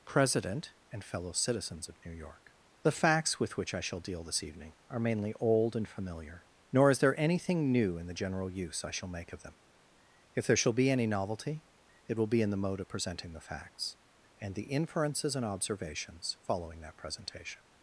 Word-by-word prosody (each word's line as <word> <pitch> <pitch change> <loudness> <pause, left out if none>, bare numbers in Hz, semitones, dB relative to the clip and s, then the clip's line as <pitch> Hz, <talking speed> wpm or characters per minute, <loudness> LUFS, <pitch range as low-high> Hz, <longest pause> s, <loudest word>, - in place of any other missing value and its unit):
PRESIDENT 140 +2 +2 0.2
AND 105 -5 -10
FELLOW 90 -2 -7
CITIZENS - - 0
OF - - -18
NEW 85 - -12
YORK: 80 -1 -16 0.3
The 155 - +5
facts 160 +1 +4
with - - -1
which - - -3
I - - -4
shall - - -3
deal 90 -4 -8
this 80 - 0
evening 80 +1 -13
are 120 - -5
mainly 110 -2 0
old 110 0 +3
and 110 -3 -2
familiar; 85 -4 -11 0.3
nor 135 +2 +9
is 135 - +6
there 135 +1 +5
anything 160 -2 +2
new 105 -9 +3
in 85 - -10
the 90 - -8
general 95 0 -3
use 90 -3 -5
I - - -6
shall 95 - -4
make 90 -1 -10
of - - -13
them. - - -18 0.7
If - - -2
there - - +7
shall 125 - +5
be 130 +3 +5
any 130 -3 +4
novelty, 110 +9 -3 0.4
it 115 - -3
will 110 -1 +2
be 115 +1 +4
in 105 - +2
the 100 - -1
mode 95 0 -2
of 95 - -7
presenting 90 -3 -5
the 80 - -14
facts, - - -7 0.4
and 95 -2 -8
the 105 +8 -8
inferences 150 0 0
and 130 -4 -1
observations 95 -5 -4
following 85 -1 -4
that 80 0 -16
presentation. - - -9
105 Hz, 200 wpm, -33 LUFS, 90-135 Hz, 0.7 s, nor